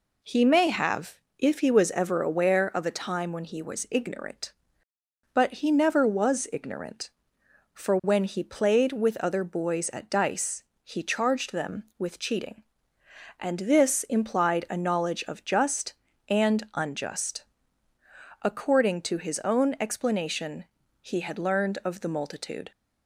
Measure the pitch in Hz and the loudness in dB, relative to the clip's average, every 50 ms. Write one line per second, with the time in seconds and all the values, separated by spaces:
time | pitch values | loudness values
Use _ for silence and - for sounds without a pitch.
0 | _ _ _ _ _ - - 240 240 254 302 349 359 320 208 - - - - - | _ _ _ _ _ -2 2 4 6 8 8 6 6 4 2 0 0 0 0 -2
1 | 170 - - _ _ _ _ _ - 285 302 - 302 269 240 220 180 185 - - | -6 -12 -18 _ _ _ _ _ 2 2 2 4 2 6 6 6 6 6 2 -2
2 | 185 175 180 165 165 160 156 175 175 185 190 190 190 190 - 180 160 170 165 - | 0 0 0 0 0 0 0 2 2 4 4 4 2 0 -2 -4 -4 -4 -6 -6
3 | - - 180 175 175 175 170 165 165 165 - 160 156 - - - - _ - 254 | -6 -6 -4 -4 -4 -4 -6 -8 -8 -10 -10 -10 -8 -8 -8 -8 -8 _ -2 -2
4 | 240 - - 50 50 50 - _ - - _ _ _ _ _ _ _ _ _ _ | -2 -2 -10 -10 -10 -12 -10 _ -14 -14 _ _ _ _ _ _ _ _ _ _
5 | _ _ _ _ _ _ _ 254 254 - - - 294 302 302 285 311 320 302 294 | _ _ _ _ _ _ _ 2 2 2 0 -2 0 2 4 6 4 4 4 4
6 | 269 220 196 190 202 254 277 - - - - 151 - 135 87 71 - - - _ | 4 4 4 2 2 2 2 0 -2 -6 -6 -8 -6 -8 -8 -8 -10 -12 -10 _
7 | - - _ _ _ _ _ _ _ _ _ _ _ _ _ - - - 196 185 | -14 -14 _ _ _ _ _ _ _ _ _ _ _ _ _ -6 0 2 2 2
8 | 185 190 202 202 196 190 - 185 175 _ - - 214 202 214 233 262 269 277 214 | 4 2 2 2 2 0 -2 -6 -6 _ -4 0 2 4 4 4 4 2 0 2
9 | 220 226 220 - - 180 185 190 190 175 - 175 165 170 170 170 165 - - - | 0 0 2 2 -2 -2 0 -2 -4 -2 -4 -4 -2 0 -2 -2 -2 -4 -8 -10
10 | - _ - 202 190 - - 185 - - - - _ _ _ _ _ - - 175 | -6 _ 0 2 2 2 0 -4 -6 -6 -8 -10 _ _ _ _ _ -10 -8 -8
11 | 165 - - - 226 247 269 254 - - - 175 - - 190 208 - _ _ _ | -6 -6 -4 0 2 0 0 0 -2 -6 -4 -6 -4 -4 -8 -10 -12 _ _ _
12 | 190 175 - - - - 233 190 - - - - _ _ _ _ _ _ _ _ | -6 -6 -6 -8 -6 -4 -4 -4 -6 -10 -14 -20 _ _ _ _ _ _ _ _
13 | _ _ - - - - - _ - 180 175 175 190 220 294 311 277 262 - - | _ _ -20 -20 -20 -20 -16 _ -6 -6 -6 -4 2 4 6 6 6 4 2 -4
14 | - - 233 220 220 220 - 185 175 170 170 170 - _ - 180 175 180 175 170 | -2 0 0 0 0 0 2 2 4 4 2 0 -2 _ -4 -2 0 0 0 0
15 | 170 175 165 - - - - - _ - 185 208 269 285 - - - - - _ | 0 -2 -4 -6 -6 -10 -10 -10 _ 0 2 2 2 2 0 -4 -6 -10 -12 _
16 | _ _ _ _ _ _ 202 208 214 214 214 214 214 - - - 156 147 139 - | _ _ _ _ _ _ 0 2 2 2 2 0 -2 -6 -6 -6 -6 -4 -6 -8
17 | - - - - - - - - _ _ _ _ _ _ _ _ _ _ _ _ | -8 -6 -6 -6 -8 -6 -8 -12 _ _ _ _ _ _ _ _ _ _ _ _
18 | _ _ - - - - - _ - 202 208 - - - 269 269 240 208 180 175 | _ _ -20 -20 -20 -20 -20 _ -6 -6 -4 -4 0 2 4 4 4 2 0 -2
19 | 170 - 180 170 180 175 - - - 185 226 247 269 277 269 - 220 220 - - | -4 -4 -6 -4 -4 -6 -8 -4 -2 0 0 2 2 0 0 -4 -6 -6 -6 -4
20 | - 240 220 190 165 156 - - 165 151 151 165 175 _ _ _ _ _ _ _ | -2 -2 -2 -2 -2 -4 -6 -6 -8 -8 -10 -12 -14 _ _ _ _ _ _ _
21 | _ - - 180 170 - 156 - 170 185 190 196 202 196 196 196 _ 185 175 185 | _ -4 -4 -4 -4 -4 -8 -4 -2 0 0 2 0 0 -2 -2 _ -6 -6 -4
22 | - 165 160 151 147 - - - - - - - - - _ _ _ _ _ _ | -6 -4 -4 -4 -6 -6 -10 -14 -10 -10 -10 -10 -12 -14 _ _ _ _ _ _
23 | _ | _